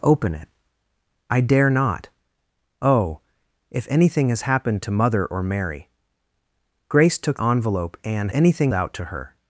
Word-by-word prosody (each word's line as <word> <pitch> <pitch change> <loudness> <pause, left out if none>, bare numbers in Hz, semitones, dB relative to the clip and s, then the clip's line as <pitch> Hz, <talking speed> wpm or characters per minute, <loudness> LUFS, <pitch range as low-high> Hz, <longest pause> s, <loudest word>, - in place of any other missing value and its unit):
"Open 150 - +3
it. 80 +1 -14 0.8
I 125 +2 +2
dare 135 +2 +4
not. 130 -7 -1 0.7
Oh, 110 - +2 0.5
if 125 -2 -6
anything 150 -2 +3
has 115 -2 -1
happened 130 -6 -1
to 115 - -6
Mother 110 -2 +1
or 90 +2 -6
Mary!" 95 -6 -5 1.0
Grace 165 +3 +5
took 145 -3 -4
envelope 110 -7 -1
Anne 105 -2 -4
anything 155 -2 +3
out 90 -2 -2
to - - -8
her. - - -11
120 Hz, 140 wpm, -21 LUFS, 100-135 Hz, 1.0 s, Grace